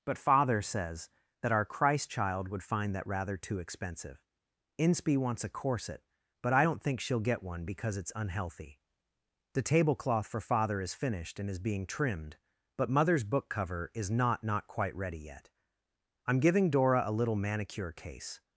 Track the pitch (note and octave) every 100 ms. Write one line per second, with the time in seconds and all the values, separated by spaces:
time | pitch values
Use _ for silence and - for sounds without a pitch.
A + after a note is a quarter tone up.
0 | - C#3+ - C3+ C3 G#2+ - A2 E2+ E2
1 | - _ _ _ A#2+ A2 G#2 - C#3+ D3
2 | - - G2 F#2 F#2+ G2 - G#2+ G#2 G2
3 | - F#2+ G2 F#2+ - G2 E2+ - F#2 E2+
4 | C#2+ C2+ _ _ _ _ _ - D#3+ F3
5 | - C#3 B2+ A#2 G#2+ - C#3 A#2 - D#2
6 | _ _ _ _ B2 C3 E3 G#2+ D3 B2+
7 | - A#2+ G#2+ A#2 F#2 E2+ F2 G2+ A2+ G2
8 | F2+ A2 G#2 F2 F2 - D2 - _ _
9 | _ _ _ _ _ C3+ - D#3+ D#3 B2+
10 | C3+ A2+ G#2 A2 - A2+ G#2+ G2+ F#2 -
11 | C3+ F#2 E2 - G2+ F#2 G2+ G2 F#2+ -
12 | C#3+ F2 D#2 - _ _ _ - A#2+ C#3
13 | D#3+ E3 G#2 C3+ - A2 F2 F2 E2+ A2+
14 | F#2+ A2+ B2 A2+ A2 G#2 - - G2 -
15 | F#2+ E2 D2+ C2+ _ _ _ _ _ _
16 | _ _ - B2+ D#3 F#3 F#3 C#3 C3 B2+
17 | G#2+ G#2+ A#2 G#2+ G2+ G#2+ G#2 - F2 -
18 | E2+ B1 - - _